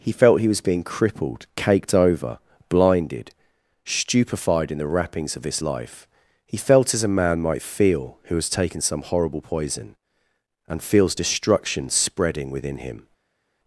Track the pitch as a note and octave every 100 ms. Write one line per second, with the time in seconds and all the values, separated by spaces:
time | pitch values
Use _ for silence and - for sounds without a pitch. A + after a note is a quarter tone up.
0 | - - A#2+ E2+ A2 G2+ - F2 E2 -
1 | A2 - D2 A#1 - - - G2+ - F#2+
2 | F2+ E2 B1 A1+ _ _ _ F2 F#2 F#2
3 | D2+ B1 - _ _ _ _ _ - -
4 | - B2 A#2+ G2+ - E2 D2 D2 D2 F2
5 | E2 E2 D2 C2 C#2+ - D#2 B1+ A#1+ -
6 | _ _ _ _ _ G#2 - C3+ B2 A#2
7 | A2 F#2+ F2 E2+ E2 C2+ - - G2 D#2+
8 | B1+ - - E2+ - - F2 D#2+ - D#2
9 | - F2 E2 D2+ - D#2+ D2 B1 A1 -
10 | _ _ _ _ _ _ _ E2 - G#2
11 | F2+ - F2 - - G2+ - - C2+ -
12 | - - E2+ D2+ C2+ C2+ C#2 C2+ B1+ A1
13 | _ _ _ _ _ _